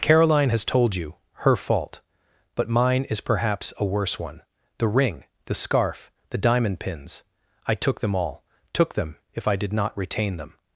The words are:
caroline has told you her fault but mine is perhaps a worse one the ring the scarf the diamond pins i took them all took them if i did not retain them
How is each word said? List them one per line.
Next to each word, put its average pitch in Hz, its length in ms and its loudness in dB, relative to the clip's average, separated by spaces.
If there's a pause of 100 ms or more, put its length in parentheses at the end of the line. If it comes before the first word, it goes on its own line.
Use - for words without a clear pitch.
caroline 156 480 4
has 113 180 2
told 120 300 2
you 82 220 -6 (240)
her 127 160 4
fault - 440 -2 (540)
but 107 140 -2
mine 127 360 2
is 117 180 -4
perhaps 107 560 0
a 107 60 0
worse 98 340 -2
one 78 240 -10 (340)
the 113 120 0
ring 104 360 0 (220)
the 104 80 -2
scarf - 560 0 (200)
the 110 80 -4
diamond 117 400 2
pins 73 440 -8 (440)
i 110 80 0
took - 260 -2
them 101 140 0
all 87 300 -4 (300)
took - 200 0
them 80 220 -4 (160)
if 110 160 -4
i 101 80 2
did 98 160 -4
not 107 240 -2
retain 98 400 -2
them 73 200 -12 (180)